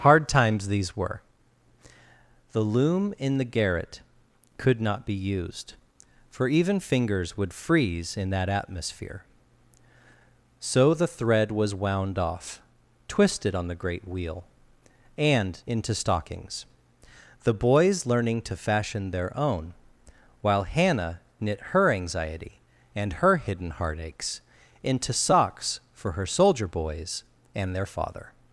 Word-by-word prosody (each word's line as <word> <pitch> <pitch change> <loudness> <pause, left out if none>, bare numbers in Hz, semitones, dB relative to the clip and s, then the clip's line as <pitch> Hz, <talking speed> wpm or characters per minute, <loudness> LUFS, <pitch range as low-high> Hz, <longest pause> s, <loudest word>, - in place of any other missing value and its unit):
Hard 150 +1 +9
times 110 -7 +4
these 100 -4 -2
were. - - -4 1.3
The 110 - +1
loom 155 - +2
in 135 0 0
the 130 - 0
garret 105 -8 -1 0.6
could 130 -4 +3
not 110 +2 -2
be 105 - -3
used, 95 -3 -5 0.5
for 130 - -2
even 175 +8 +3
fingers 105 - -1
would 100 -4 -3
freeze 95 - +1
in 95 -2 -3
that 95 0 -1
atmosphere; 95 -5 -6 1.3
so 130 +6 +5
the 175 +1 +2
thread 115 -9 +2
was 105 -1 0
wound 95 -1 -2
off, - - -4 0.4
twisted 190 - +3
on 90 -2 -3
the 90 -1 -7
great 90 +2 -6
wheel, 90 -1 -7 0.7
and 125 - +3
into 110 -1 -2
stockings, - - -3 0.8
the 120 - +4
boys 150 - +5
learning 120 -1 +1
to 95 - -8
fashion 105 -1 -2
their 90 0 -3
own, 90 - -1 0.7
while 100 -1 +3
Hannah 90 - +1 0.2
knit 105 -2 -3
her 190 +1 +6
anxiety 80 -4 -6 0.3
and 100 -1 -4
her 190 +2 +5
hidden 95 - -6
heartaches 80 0 -6 0.4
into 130 -1 -1
socks - - +3 0.2
for - - -6
her 95 - -3
soldier 180 - +4
boys 80 -2 -6 0.3
and 95 -2 -3
their 95 +2 -3
father. - - -8
105 Hz, 125 wpm, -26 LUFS, 90-130 Hz, 1.3 s, Hard